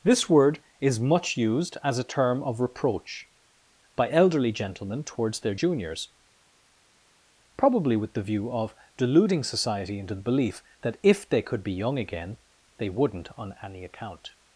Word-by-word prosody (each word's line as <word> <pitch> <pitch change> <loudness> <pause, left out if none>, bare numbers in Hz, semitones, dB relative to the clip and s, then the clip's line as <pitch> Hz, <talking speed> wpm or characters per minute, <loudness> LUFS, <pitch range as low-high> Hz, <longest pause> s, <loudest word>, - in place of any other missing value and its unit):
This 240 +5 +5
word 145 -2 +6 0.2
is 135 -5 +1
much 175 +7 +2
used 120 +9 0
as 140 -3 0
a 125 - -5
term 130 -1 +2
of 130 -4 -5
reproach 125 0 -3 0.7
by - - +2
elderly 155 -8 +4
gentlemen 100 - -7
towards 110 -6 -4
their 105 -3 -2
juniors: 170 - -2 1.5
probably 235 - +3
with 110 +1 -3
the 105 -4 -5
view 105 +2 -3
of 110 -2 -4 0.2
deluding 160 - +4
society 100 -3 -2
into 100 +2 -8
the 95 +3 -13
belief 120 -4 0 0.2
that 115 - -4
if 200 0 +5
they - - +2
could 100 - -5
be 100 - -5
young 115 +9 -2
again, 95 -2 -7 0.4
they - - -4
wouldn't 95 - -2
on 100 -3 -11
any 95 -2 -13
account. - - -14
120 Hz, 155 wpm, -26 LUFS, 105-145 Hz, 1.5 s, word